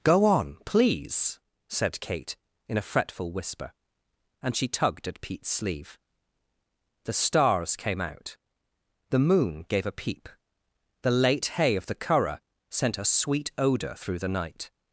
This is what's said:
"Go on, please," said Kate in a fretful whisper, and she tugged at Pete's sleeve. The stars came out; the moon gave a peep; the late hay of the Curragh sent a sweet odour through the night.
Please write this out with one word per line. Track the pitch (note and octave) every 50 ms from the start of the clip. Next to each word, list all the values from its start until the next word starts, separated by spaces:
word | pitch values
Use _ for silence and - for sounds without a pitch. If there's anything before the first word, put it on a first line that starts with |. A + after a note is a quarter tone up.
| _
"Go | D3+ E3+ F#3+ G#3
on, | G#3+ G3 C#3 E2+ C#2+ D2 - _
please," | - - G#3+ B3+ A#3 A#2 C#3+ C#3+ - - - - - - _ _ _ _ _ _
said | _ - - A#2 F2+ - -
Kate | - - F#2 D#2+ - - - _ _ _ _ _ _
in | - A2+
a | G#2+
fretful | G2 - - C3+ - - - - F#2 E2+
whisper, | F2 F#2 F2 - - - C2+ - _ _ _ _ _ _ _ _ _ _ _ _ _ _
and | - B2+ A#2+
she | - C3+
tugged | A#2+ - - D#3+ A2+ D#2 - -
at | F#2 F2 -
Pete's | - - - - - -
sleeve. | - - A2 G2 E2+ D2 D2 - - _ _ _ _ _ _ _ _ _ _ _ _ _ _ _ _ _ _ _ _ _ _
The | - A2
stars | - - - - D#3 C#3+ B2 G2+ F2+ E2+ - -
came | - - A2 F#2+ F#2
out; | F#2 D#2 - - - - - _ _ _ _ _ _ _ _ _ _ _ _ _ _ _
the | C#3 C3
moon | C3+ E3 F#3+ F#3 C3+ F2 D2+ D#2 F2
gave | _ G#2 G2 -
a | G#2
peep; | - - - - - - _ - - _ _ _ _ _ _ _ _ _ _ _ _ _
the | - B2+
late | B2 B2 C3 B2+ C#3 - - - -
hay | - E3 C3+ G#2+
of | F#2 -
the | - G#2
Curragh | _ - - E3+ C#3+ G#2 D2+ D2+ - _ _ _ _ _ _
sent | - - C#3 A#2+ G#2+ -
a | G2+
sweet | - - - - D3 C#3+ D3 C#3+ - _ -
odour | C3+ C3+ C3 A2+ - B2 -
through | - - - F#2 E2+
the | F#2+ F#2+
night. | F#2+ F#2+ E2+ D#2 - - - - _ _ _ _